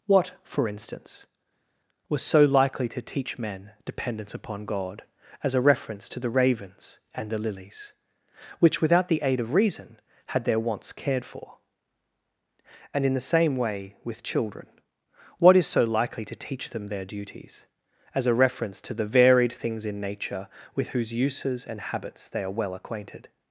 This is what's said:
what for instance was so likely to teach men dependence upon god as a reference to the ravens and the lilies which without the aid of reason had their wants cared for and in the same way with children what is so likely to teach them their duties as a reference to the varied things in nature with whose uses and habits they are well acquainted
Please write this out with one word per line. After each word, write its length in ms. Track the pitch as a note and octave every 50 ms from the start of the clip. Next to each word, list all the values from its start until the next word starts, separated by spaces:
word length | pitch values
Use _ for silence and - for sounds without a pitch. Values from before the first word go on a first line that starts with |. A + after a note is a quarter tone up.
| _
what 240 | - G3 F#3+ E3+ - - - _
for 240 | - - - B2+
instance 600 | G#2 G#2 G2+ - - - - _ - - - - _ _ _ _ _ _ _ _ _ _ _ _ _ _ _ _
was 140 | _ D#3 C3+
so 220 | - - - D3+ D3
likely 440 | C#3+ C3+ C3+ C3+ C3+ - - B2+ A2+
to 120 | - B2
teach 360 | A#2 - - C#3+ B2+ - -
men 340 | - A2+ G#2+ G2 F#2+ G2 G#2+ - _ _
dependence 500 | - - - - B2 A2+ G#2+ G#2 - -
upon 320 | G#2 - - G#2+ G2+ G#2+
god 380 | G#2 G#2+ G2 F#2+ F#2 G2+ G#2 - _ _ _ _ - - - -
as 100 | C#3 B2
a 80 | B2+
reference 460 | B2 C#3+ C3+ - - - G#2+ G2+ -
to 120 | - - B2+
the 100 | A#2+ A#2+
ravens 720 | A#2 C3 B2+ C3 B2 G#2+ G2+ F#2 - - - - - _ _ _ -
and 160 | - G#2+ G#2+
the 80 | A2
lilies 560 | G#2+ A2 A2+ G2+ F#2+ F#2 G2+ - - - - _ _ _ _ _ _ _ _ _ - - - -
which 240 | _ - D#3+ - -
without 260 | E3+ D3 E3+ F3 F3+
the 120 | - E3 -
aid 180 | D3 C3+ C3 A#2+
of 140 | A#2 A2 C3
reason 460 | F#3 A3+ G#3 - G2+ F#2+ G2+ A2 _ _ _ _ _ _
had 180 | - - C3+ A2+
their 120 | B2+ A2
wants 340 | A2+ A2+ A#2 G#2+ - - -
cared 320 | - - - C#3+ C3+ B2+ A#2
for 340 | - - - - - - _ _ _ _ _ _ _ _ _ _ _ _ _ _ _ _ _ _ _ _ _ _ - - - - -
and 140 | - C#3+ C3+
in 80 | C3+ C3
the 160 | C3 - -
same 260 | - E3 E3+ D#3 C3+
way 400 | B2+ B2 A2 G#2 G2 G2 F#2+ _ _ _
with 200 | A#2+ G#2+ - -
children 420 | - - D3 A#2 G#2+ G2 G2+ - _ _ _ _ _ _ _ _ _ _ _ - - -
what 180 | _ E3 F3+ F#3
is 120 | F#3 E3+
so 160 | - - C#3+ A#2+
likely 420 | A2+ A2+ A2 A#2+ A#2+ - - A2
to 100 | - A2
teach 340 | - - - C3+ B2+ - -
them 180 | - A2+ G#2
their 180 | G2+ G#2 G2 F#2+
duties 600 | F#2 G#2+ G2+ G2+ - - - - - - - _ _ _ _ _ _ _ _ _ _ _
as 100 | C#3 A#2+
a 80 | B2 A#2
reference 480 | A#2 C3 B2+ - - A#2 G2+ F#2 -
to 120 | - - A#2
the 120 | A2 G#2+
varied 460 | G#2+ A2+ B2+ B2 C3 B2+ B2+ B2 A#2+
things 340 | - - - A#2 A2+ A2 G#2
in 140 | G#2+ G#2 G#2
nature 480 | G2+ G2 G2+ - - - A2+ F#2+ G2 - - - - - _
with 140 | - B2
whose 260 | - - B2 A#2 A2 A#2
uses 520 | A#2 C3 C#3+ C#3 - - C#3 B2+ A#2+ -
and 140 | - A2+ G#2+
habits 480 | - - - A2 G2 G#2 _ - -
they 140 | - - A2
are 80 | G2 F#2+
well 240 | G2 G#2+ G#2+ F#2+ F#2
acquainted 560 | F#2 - - A#2 G#2+ G2+ - - - - - _ _ _ _